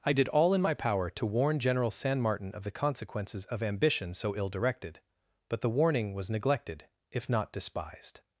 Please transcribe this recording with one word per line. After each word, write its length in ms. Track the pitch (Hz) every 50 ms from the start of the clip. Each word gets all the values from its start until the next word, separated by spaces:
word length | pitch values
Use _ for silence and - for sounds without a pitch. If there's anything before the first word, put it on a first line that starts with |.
| -
I 100 | 151 147
did 160 | 135 127 -
all 240 | - 151 160 180 196
in 80 | 190
my 120 | 180 165 151
power 360 | - - 120 104 95 90 87
to 140 | - - -
warn 320 | 107 104 120 135 147 156 147
General 320 | 123 127 127 127 123 113
San 300 | - - - 135 135 135
Martin 300 | 120 110 107 - 98 95 -
of 100 | 101 98
the 80 | 101
consequences 760 | - - - - 135 - 107 - - 107 101 - - 101 -
of 160 | - 120 101
ambition 540 | 113 104 101 98 123 156 - - 92 87 92
so 200 | - - 104 98
ill 140 | 104 101 98
directed, 500 | 98 95 110 131 - _ - 82 80 - _ _ _ _ _ _ _ _ _
but 140 | _ 117 113
the 80 | - 117
warning 460 | 113 135 160 165 151 123 110 101 95
was 140 | 98 95 92
neglected, 560 | 110 107 - 131 143 - _ - 80 76 - _ _ _ _ _
if 180 | - 120 - -
not 240 | 123 110 104 - -
despised. 680 | 98 - - _ 92 80 78 - - - - - - _ _ _ _